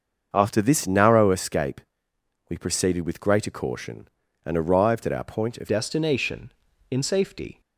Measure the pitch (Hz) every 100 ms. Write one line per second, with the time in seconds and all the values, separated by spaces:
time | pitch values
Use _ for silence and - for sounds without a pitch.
0 | _ _ _ 98 104 - 104 156 92 98
1 | 107 113 104 92 - - 71 - _ _
2 | _ _ _ _ _ 85 92 - 92 90
3 | 85 80 101 104 - - 67 60 - 55
4 | - _ _ _ - 85 80 92 107 117
5 | - 65 - - 113 - - 107 - 160
6 | 156 127 - - - _ _ _ _ 127
7 | 139 196 190 - 62 - _